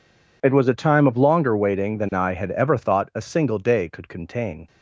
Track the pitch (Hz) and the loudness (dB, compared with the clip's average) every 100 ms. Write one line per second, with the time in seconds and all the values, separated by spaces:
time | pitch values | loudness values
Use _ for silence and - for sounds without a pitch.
0 | _ _ _ _ 139 139 127 120 156 147 | _ _ _ _ 2 4 2 0 2 4
1 | 139 120 139 170 135 104 101 98 101 107 | 4 4 2 2 0 0 0 0 -4 -2
2 | 101 95 92 90 92 92 135 135 - 98 | -2 -2 -2 -4 -6 -2 0 0 0 -2
3 | - 110 - 170 143 107 107 117 85 - | -2 -10 -4 -2 -2 -2 0 0 -2 -10
4 | 95 92 85 120 113 78 85 _ | -16 -14 -10 -8 -8 -10 -18 _